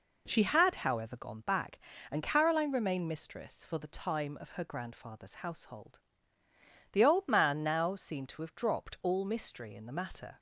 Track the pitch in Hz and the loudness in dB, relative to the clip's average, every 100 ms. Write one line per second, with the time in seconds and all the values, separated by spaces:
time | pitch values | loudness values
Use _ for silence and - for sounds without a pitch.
0 | _ _ - - 196 302 370 - 147 117 | _ _ 0 2 4 6 4 4 0 0
1 | 113 127 - 110 147 190 - - - - | -4 -8 -8 -6 0 0 -2 -12 -18 -18
2 | - 151 - 294 320 320 302 262 208 185 | -6 -4 2 4 6 4 2 0 0 0
3 | 170 156 - - 80 - - 156 151 - | -2 -4 -6 -10 -8 -8 -4 -4 -4 -6
4 | - 156 147 147 - - - 131 120 - | -2 -2 -2 -6 -10 -8 -6 -6 -6 -10
5 | 117 110 104 - 175 165 - 110 - - | -14 -10 -8 -6 -6 -6 -8 -12 -14 -20
6 | _ _ _ _ _ _ - - _ 196 | _ _ _ _ _ _ -20 -20 _ 6
7 | 247 359 381 208 156 151 156 160 170 196 | 6 6 4 4 6 4 0 2 0 0
8 | - 143 135 - 160 - 233 123 - - | -4 -4 -6 -8 -8 -2 0 0 -4 -2
9 | 180 185 196 226 - - 113 113 110 147 | 0 0 0 -2 -4 -6 -12 -10 -8 -6
10 | 185 - - - | -4 -6 -8 -14